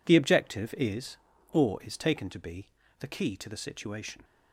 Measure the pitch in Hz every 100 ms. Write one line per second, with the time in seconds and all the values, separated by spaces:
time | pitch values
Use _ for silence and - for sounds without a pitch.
0 | - 165 139 180 - 107 107 - 117 104
1 | - - _ _ _ 165 127 92 - -
2 | 160 151 95 92 87 87 - _ _ _
3 | 139 - 175 95 110 107 - - 104 107
4 | - - - _ _